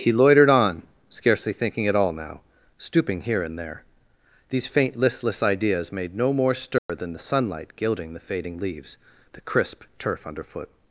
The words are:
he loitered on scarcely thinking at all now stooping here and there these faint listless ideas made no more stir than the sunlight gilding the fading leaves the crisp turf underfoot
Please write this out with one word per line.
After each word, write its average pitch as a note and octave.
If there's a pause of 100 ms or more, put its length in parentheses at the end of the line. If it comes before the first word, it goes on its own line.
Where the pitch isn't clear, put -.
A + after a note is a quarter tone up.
he A#2+
loitered C#3
on G#2 (280)
scarcely -
thinking A2
at G2+
all G2
now D#2 (380)
stooping G2
here G#2+
and D#2+
there D#2+ (680)
these B2+
faint C3+
listless A#2+
ideas G2
made F2+
no B2+
more C3
stir -
than E2+
the E2
sunlight G2
gilding F2+
the E2
fading F2
leaves F2 (360)
the -
crisp - (160)
turf F#2
underfoot D#2 (180)